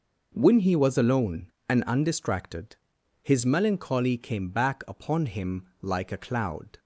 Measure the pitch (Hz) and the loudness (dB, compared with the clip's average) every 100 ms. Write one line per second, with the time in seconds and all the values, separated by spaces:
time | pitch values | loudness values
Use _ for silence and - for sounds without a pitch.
0 | _ _ _ - 147 240 185 170 135 127 | _ _ _ 2 6 6 4 4 4 4
1 | 117 135 110 85 87 _ - 123 - 127 | 2 2 0 -4 -10 _ 0 0 2 0
2 | 156 156 - 95 - 85 110 - _ _ | 0 -2 -4 -4 -6 -12 -12 -20 _ _
3 | _ _ - 135 123 151 214 196 - 127 | _ _ 0 2 2 2 0 -2 -2 0
4 | 127 120 - 107 90 104 131 135 - 98 | 0 -2 -4 -6 -4 -2 -2 -2 -14 -12
5 | - 160 143 95 92 92 - _ 95 92 | -4 -2 -2 -4 -4 -6 -10 _ -4 -4
6 | 95 98 - 120 98 76 - - | -4 -10 -6 -4 -4 -6 -14 -20